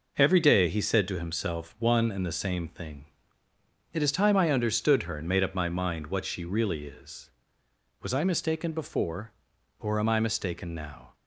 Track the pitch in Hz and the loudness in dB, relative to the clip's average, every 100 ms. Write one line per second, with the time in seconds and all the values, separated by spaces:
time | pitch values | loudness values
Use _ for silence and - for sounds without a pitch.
0 | _ - 143 180 147 110 87 101 - 113 | _ 2 4 6 6 6 4 2 2 0
1 | 92 92 85 - 90 85 - _ 117 120 | 2 -4 -4 -6 -4 -6 -8 _ 2 2
2 | 113 98 90 - 95 90 82 - 82 73 | 0 -2 -4 -4 -4 -4 -6 -8 -12 -12
3 | 73 _ _ _ _ _ _ _ _ 165 | -16 _ _ _ _ _ _ _ _ -2
4 | 147 - 208 196 170 135 117 - - 135 | -2 2 2 4 4 2 0 0 2 2
5 | 87 76 82 95 95 92 87 87 90 82 | 2 -6 0 2 2 0 -2 0 -2 -2
6 | 76 95 - - 87 104 110 80 71 67 | -4 -4 -4 -8 -4 -2 0 -2 -6 -14
7 | - - - _ _ _ _ _ _ _ | -18 -18 -20 _ _ _ _ _ _ _
8 | 98 131 180 170 - 160 165 160 - 131 | -4 0 0 0 -2 -2 -2 -4 -4 -2
9 | 90 85 113 _ _ _ _ _ 107 107 | -2 -2 -8 _ _ _ _ _ -2 0
10 | 107 110 110 - 92 87 87 82 76 71 | 2 2 0 -2 -4 -4 -6 -6 -8 -12
11 | - _ | -20 _